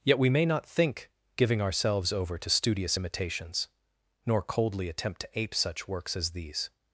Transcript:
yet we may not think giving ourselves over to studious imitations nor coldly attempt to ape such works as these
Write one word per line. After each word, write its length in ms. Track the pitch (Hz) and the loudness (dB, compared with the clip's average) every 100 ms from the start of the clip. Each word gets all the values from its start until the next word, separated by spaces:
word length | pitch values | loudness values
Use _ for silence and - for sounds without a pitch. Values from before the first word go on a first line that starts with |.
yet 160 | 135 139 | 4 4
we 100 | 127 | 6
may 160 | 143 | 4
not 200 | 165 156 | 4 0
think 440 | - - 165 - - _ _ | 0 2 2 0 -16 _ _
giving 260 | - 117 113 | 2 4 4
ourselves 500 | 101 92 110 101 90 | 2 0 2 2 0
over 260 | 104 87 85 | -2 -2 -4
to 120 | - | 0
studious 480 | - 120 98 87 95 | 0 2 0 0 -2
imitations 720 | 92 - 87 - 82 85 - _ _ _ _ _ - | -2 -4 -4 -4 -6 -6 -8 _ _ _ _ _ 0
nor 160 | 110 | 0
coldly 480 | - - 113 98 90 | 2 0 0 0 -4
attempt 320 | - 107 87 | -4 -6 -6
to 80 | - | -8
ape 200 | 107 110 | -6 -4
such 340 | - 92 80 - | -2 -2 -4 -6
works 280 | 92 - 95 | -6 -4 -4
as 160 | 82 | -4
these 380 | 87 78 - - _ _ | -6 -8 -8 -10 _ _